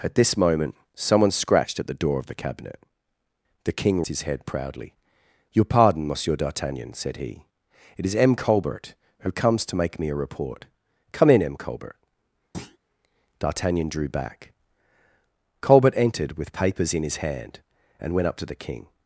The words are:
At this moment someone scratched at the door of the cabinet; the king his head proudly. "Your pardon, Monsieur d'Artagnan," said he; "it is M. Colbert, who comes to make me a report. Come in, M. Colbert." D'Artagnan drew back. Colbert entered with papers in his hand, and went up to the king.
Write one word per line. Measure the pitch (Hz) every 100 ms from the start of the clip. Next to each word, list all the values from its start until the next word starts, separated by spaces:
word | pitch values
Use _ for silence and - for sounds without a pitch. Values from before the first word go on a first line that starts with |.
At | 87
this | - 120
moment | - 87 78 76 - _
someone | - - 107 101
scratched | - - 90 64 -
at | 73
the |
door | 69 78 69
of |
the | - -
cabinet; | 67 57 - - _ _ _ _ _ _ _ _
the | -
king | - 107 92 80
his | 73
head | 76 69 -
proudly. | 69 67 64 55 _ _ _ _ _ _
"Your | 110 107
pardon, | 123 110 80 76
Monsieur | 71 -
d'Artagnan," | 73 73 - 73 67 58
said | - 67 65
he; | 65 52 _ _ _ _ _ -
"it | 92
is |
M. | 107 131 120
Colbert, | - 107 78 - - _ _ _
who | 95
comes | - 120 113 -
to | 90
make | 85 -
me | 78
a |
report. | 73 69 - 69 58 - _ _ _ _
Come | - 156
in, | 120
M. | 76 69
Colbert." | - 60 - - _ _ _ _ _ - - _ _ _ _ _ _ _
D'Artagnan | 76 - 92 87 80
drew | 76 71
back. | 69 64 - - _ _ _ _ _ _ _ _ _ _ _
Colbert | - 135 131
entered | - 120 - 71 78
with | 73 -
papers | 95 95 85
in | 82
his | 76 -
hand, | 78 67 55 - _ _ _ _
and | 76
went | 87 87
up | -
to | 80
the | -
king. | - 60 50 _